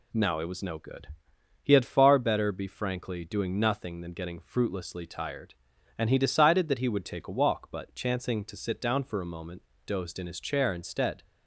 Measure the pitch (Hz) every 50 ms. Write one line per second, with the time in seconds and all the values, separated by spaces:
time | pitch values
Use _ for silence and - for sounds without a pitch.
0 | _ _ - 110 107 92 82 80 82 87 92 - 101 90 82 80 - - - -
1 | - - - - _ _ _ _ _ _ _ _ _ - 139 135 123 - - 139
2 | 135 135 143 135 117 117 110 104 107 104 95 98 98 95 - - 107 98 92 90
3 | - - 92 87 85 82 - 104 95 90 92 101 110 110 107 - - 87 85 85
4 | 85 87 85 - 90 87 85 82 - _ - 123 123 101 90 92 87 - - 90
5 | 85 80 - - 82 76 71 71 - - - _ _ _ _ _ _ _ _ -
6 | 113 113 131 127 135 127 - - 151 156 170 185 170 151 139 113 127 123 104 101
7 | 90 - - 87 - - 95 120 143 139 87 - - - - 80 73 - _ -
8 | - 123 123 123 - - 117 107 101 - - - - - 107 - - 120 127 139
9 | 131 - - 98 87 87 85 80 82 82 87 - _ _ _ _ _ - 104 95
10 | 90 87 - - 87 87 87 - - - - 139 135 110 90 85 87 - - -
11 | 131 104 78 - - _ _ _ _